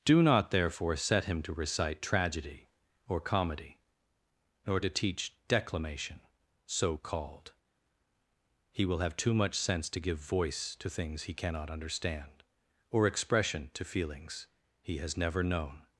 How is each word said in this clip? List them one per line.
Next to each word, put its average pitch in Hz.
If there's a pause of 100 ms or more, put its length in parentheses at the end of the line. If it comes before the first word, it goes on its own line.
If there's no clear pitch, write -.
Do 165
not, 127
therefore, 85
set 95
him 85
to 87
recite 78
tragedy 80 (380)
or 87
comedy, 85 (880)
nor 95
to 92
teach - (120)
declamation 80 (460)
so 82
called. 76 (1200)
He 101
will 90
have 85
too 113
much 101
sense 87
to 90
give 82
voice 80
to -
things 78
he 87
cannot 80
understand, 80 (460)
or 110
expression 95
to -
feelings 78 (340)
he 82
has 80
never 87
known. 80 (140)